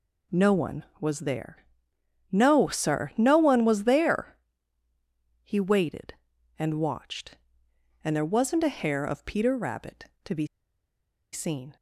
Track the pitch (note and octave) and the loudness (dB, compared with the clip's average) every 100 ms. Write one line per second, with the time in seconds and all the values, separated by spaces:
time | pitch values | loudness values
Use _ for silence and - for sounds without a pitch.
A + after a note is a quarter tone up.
0 | _ _ _ E3+ G3+ F#3+ A2+ C#3+ - _ | _ _ _ 2 4 4 0 -8 -14 _
1 | D3+ D3 D3+ A#2+ - - _ _ _ _ | -4 -4 -4 -6 -8 -20 _ _ _ _
2 | _ _ _ F#3+ B3+ D4+ D#3+ - - C#3+ | _ _ _ 2 6 6 2 0 -2 -2
3 | C#3+ - A#3 D#4 D#4 B3+ A3+ G#3 G#3+ C#4 | -4 2 4 6 6 4 2 2 2 2
4 | E4 - - _ _ _ _ _ _ _ | 2 -2 -6 _ _ _ _ _ _ _
5 | _ _ _ _ _ G3+ F#3+ G3+ D#3 - | _ _ _ _ _ -4 2 2 0 -6
6 | - - _ _ _ - D#3 D#3 D#3 B2 | -16 -20 _ _ _ -6 -4 -2 -4 -6
7 | - - - - _ _ _ _ _ _ | -10 -14 -14 -20 _ _ _ _ _ _
8 | D#3+ D3+ D3+ G#3+ C4 E4 D#4+ - D#3 C#3+ | -4 -2 0 0 0 0 -2 -2 -4 -4
9 | C#3+ C#3+ - G#3 A#3 C4 D#3 G#2+ - _ | -4 -8 -6 -2 -2 -2 -6 -8 -12 _
10 | - _ - D#3 D3+ _ _ _ _ _ | -20 _ -8 -6 -6 _ _ _ _ _
11 | _ _ _ - F#3+ C#3+ C3 - | _ _ _ -10 -6 -8 -10 -20